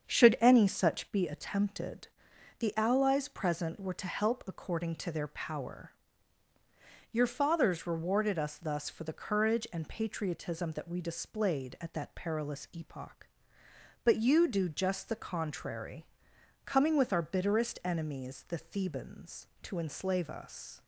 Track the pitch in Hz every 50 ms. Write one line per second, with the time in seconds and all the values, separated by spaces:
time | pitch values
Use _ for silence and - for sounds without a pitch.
0 | _ - - - 254 226 214 - 226 247 254 240 208 190 - - - 165 - -
1 | - _ - 202 185 - 151 - - - - 196 208 196 - - - - - -
2 | - - _ _ - _ - - - - - _ 233 220 - 220 214 233 254 269
3 | 269 269 269 285 269 - _ - - 180 170 - 175 160 - - 190 190 180 -
4 | - 170 - - 208 214 254 - - - - - - - 175 160 170 165 165 -
5 | - 175 151 160 147 147 _ - - - 156 147 127 - - - - - _ _
6 | _ _ _ _ _ _ _ _ _ _ _ _ _ _ _ _ - - - -
7 | - _ - 226 247 240 - - 285 294 330 320 277 196 175 160 - 175 165 165
8 | 160 175 196 208 208 214 190 160 147 147 - - 165 156 147 147 - - - -
9 | 160 160 156 - - - 214 208 214 220 226 233 - - - 165 156 - - -
10 | 220 220 - - 214 185 170 - - - 170 - 180 160 156 - - 165 170 180
11 | 160 170 165 - - _ - 214 214 196 160 139 131 127 - - - 165 - 160
12 | 139 - _ - - 175 160 156 151 143 147 - - _ - 170 156 _ - 143
13 | 135 - - _ - _ _ _ _ _ _ - - - - - - - - _
14 | _ 233 - 220 220 240 294 330 349 294 196 196 185 175 151 - 190 185 190 -
15 | - - 170 - - - - 170 160 151 - - - 135 117 113 110 73 95 156
16 | - _ _ _ _ - _ - - _ _ _ _ - - 269 277 320 311 294
17 | 254 - 196 170 165 - - 185 180 202 202 226 240 - - - - 185 175 165
18 | 156 156 143 135 131 127 131 - - _ 175 151 - - - 202 190 180 143 127
19 | - - - - 165 - - - - _ _ _ - - 202 170 165 151 - -
20 | - 185 185 180 170 - - 95 - - - - - - - - _